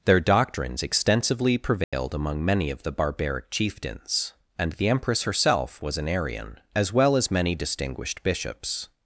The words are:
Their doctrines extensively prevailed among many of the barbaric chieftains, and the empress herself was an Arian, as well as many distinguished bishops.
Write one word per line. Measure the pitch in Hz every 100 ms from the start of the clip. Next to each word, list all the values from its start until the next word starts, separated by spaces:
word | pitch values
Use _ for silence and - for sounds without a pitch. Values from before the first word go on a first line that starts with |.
Their | - 92
doctrines | 80 101 131 - 64 64
extensively | 71 - - 113 - 123 127 123
prevailed | - 104 92 65 65
among | 73 76 76
many | 82 101 76
of | 67
the | 80
barbaric | 71 76 73 73 65 -
chieftains, | - 107 - 65 - - - - _ _ -
and | 82
the | - 101
empress | 131 - 113
herself | - 95 156 98 62 -
was | 73 73
an | 76
Arian, | 90 76 55 53 - _
as | 104 98
well | 117 139
as | 135 -
many | 92 87
distinguished | 85 76 - 67 64 - -
bishops. | 92 90 - - - - - _